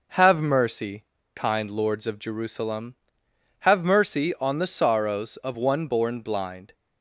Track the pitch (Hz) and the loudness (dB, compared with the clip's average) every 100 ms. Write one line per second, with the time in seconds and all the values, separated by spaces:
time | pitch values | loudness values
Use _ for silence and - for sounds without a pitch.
0 | _ - 185 165 151 135 117 - 104 104 | _ 4 6 6 2 2 2 -2 -6 -8
1 | _ _ _ - 117 110 107 104 107 107 | _ _ _ -4 -2 -2 -2 -2 -2 -2
2 | 113 104 113 110 113 - 110 110 120 - | -4 -6 -8 -6 -8 -6 -6 -6 -10 -18
3 | _ _ _ _ _ _ 185 196 170 202 | _ _ _ _ _ _ 4 4 4 4
4 | 202 147 156 - 131 147 180 - 139 110 | 2 0 -2 -2 -2 -2 -4 2 2 2
5 | 107 101 113 - 131 113 127 143 156 117 | 0 -2 -6 -8 -8 -2 0 0 0 0
6 | 117 120 110 104 92 92 95 _ _ _ | 0 -4 -4 -4 -4 -10 -18 _ _ _